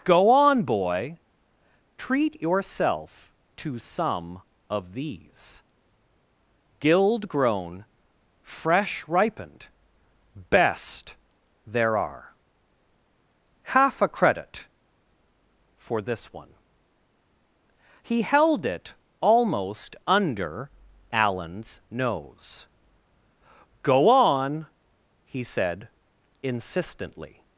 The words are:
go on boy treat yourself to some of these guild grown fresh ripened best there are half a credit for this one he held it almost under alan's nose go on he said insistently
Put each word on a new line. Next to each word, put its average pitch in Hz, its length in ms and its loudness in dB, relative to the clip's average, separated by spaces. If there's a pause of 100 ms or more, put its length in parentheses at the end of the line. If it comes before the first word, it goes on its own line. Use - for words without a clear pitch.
go 180 260 6
on 277 340 6
boy 104 560 -2 (760)
treat 294 440 -2
yourself 156 920 -2 (240)
to 135 200 -8
some 90 640 -4 (280)
of 92 240 -4
these - 680 -12 (1160)
guild 196 480 2
grown 101 580 -2 (560)
fresh - 680 -2
ripened 170 600 -2 (680)
best - 800 0 (500)
there 113 300 0
are 73 380 -6 (1300)
half 269 380 2
a 196 60 4
credit - 640 -2 (1040)
for 113 260 -4
this 110 300 -8
one 73 240 -18 (1500)
he 233 180 0
held 285 440 2
it 90 300 -6 (240)
almost 170 800 0 (100)
under 123 640 0 (400)
alan's 98 680 -2 (100)
nose 98 760 -8 (1160)
go 139 260 6
on 156 580 2 (580)
he 127 180 -10
said 98 460 -4 (520)
insistently 117 1000 -8 (140)